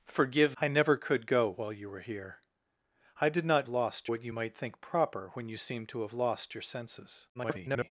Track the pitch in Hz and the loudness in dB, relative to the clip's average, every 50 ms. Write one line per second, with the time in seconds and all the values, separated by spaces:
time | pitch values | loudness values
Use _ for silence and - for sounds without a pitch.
0 | _ - - - 143 131 123 147 151 143 131 - - 143 143 147 151 151 147 - | _ -4 2 2 2 4 6 4 4 4 4 -2 -2 2 4 4 6 6 4 4
1 | - - 147 120 113 - 131 123 117 104 92 104 113 104 107 101 101 101 98 95 | 4 0 0 0 2 4 4 6 6 4 2 -4 -6 -6 -6 -8 -10 -10 -10 -10
2 | 90 120 110 101 95 95 - _ _ _ _ _ _ _ _ _ _ _ _ _ | -8 -8 -8 -8 -8 -12 -14 _ _ _ _ _ _ _ _ _ _ _ _ _
3 | _ _ _ - 147 151 151 175 160 165 156 143 131 120 120 123 120 107 - - | _ _ _ 0 0 2 2 2 4 4 4 4 4 2 0 0 0 0 -2 -4
4 | - - 117 113 117 120 113 113 113 113 - - 143 117 - _ - - - 170 | -2 -2 -2 -2 -2 -6 -4 -4 -4 -6 -4 -6 -8 -8 -8 _ -12 -2 2 2
5 | 156 139 - 98 95 95 - 127 117 113 110 107 - - 131 117 110 - - 120 | 2 2 0 -8 -10 -8 -10 -10 -8 -8 -8 -8 -6 -6 -6 -8 -8 -8 -6 -6
6 | 110 101 113 120 123 120 107 - - - - 107 - - - 127 117 110 - - | -6 -4 -2 0 0 0 0 -2 -6 -10 -10 -8 -8 -6 -8 -8 -8 -8 -12 -12
7 | 98 - - - - _ _ 123 123 113 - 98 92 131 139 127 117 - _ | -12 -16 -18 -18 -18 _ _ -4 -4 -4 -4 -4 -4 -2 -2 -2 -2 -4 _